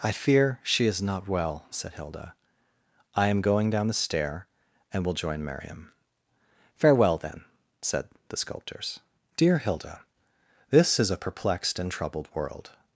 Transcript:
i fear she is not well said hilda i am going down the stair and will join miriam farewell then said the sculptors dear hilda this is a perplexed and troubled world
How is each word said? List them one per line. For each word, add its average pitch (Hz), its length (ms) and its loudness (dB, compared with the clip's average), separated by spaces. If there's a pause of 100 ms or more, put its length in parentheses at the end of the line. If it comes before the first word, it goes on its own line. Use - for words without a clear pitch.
i 107 80 2
fear 135 520 2
she - 240 0
is 95 140 0
not 98 260 -4
well 85 420 -2
said - 240 -10
hilda 78 400 -12 (800)
i 101 120 4
am 101 140 2
going 104 280 2
down 107 180 0
the 110 60 -2
stair 76 540 -4 (440)
and 95 140 -2
will 90 80 0
join 76 300 -4
miriam 76 480 -10 (840)
farewell 120 420 6
then - 260 -10 (380)
said - 260 -4 (220)
the - 80 -8
sculptors - 640 -10 (380)
dear 170 220 4
hilda 82 420 -6 (720)
this 165 280 6
is 101 120 2
a 90 60 -2
perplexed - 600 -4
and 90 140 -4
troubled 76 420 -6
world - 380 -8 (240)